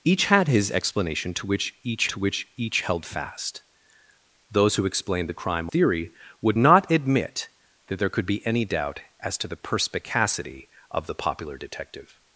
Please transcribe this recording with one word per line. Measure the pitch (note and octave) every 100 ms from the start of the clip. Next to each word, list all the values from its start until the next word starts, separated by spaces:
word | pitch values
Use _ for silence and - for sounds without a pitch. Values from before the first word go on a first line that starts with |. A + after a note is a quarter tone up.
Each | E3+ F#3
had | - G3+ D#3
his | A#2 G2
explanation | F2+ - - E2+ D2+ F#2+
to | E2+ G2
which | G2+ - _
each | B2 A2+ -
to | G2+
which | G2 - - -
each | A2+ -
held | - F2 -
fast. | E2+ C#2+ - - - _ _ _ _ _ _ _ _ _
Those | G#2 G#2 -
who | F#2+
explained | - - F2+ E2+
the |
crime | E2+ F#2 E2+ E2
theory | E3+ D#3+ E2+ E2 - - -
would | A2+ A2
not | C3+ F3+ -
admit | E3 C3+ C3 E2 - - _ _ _ _
that | F#2+
there | G2
could | - F2+
be | G2+ A2+
any | A#2 G#2+
doubt | E2 D2 - - _
as | F#2+ -
to | E2+
the | -
perspicacity | - A2 - F2+ - B2 G#2 - C#2 C2 - - _
of | D#2+ D#2+
the | D2+
popular | D#2+ - D#2 C#2
detective. | C#2 - D2 - - _ _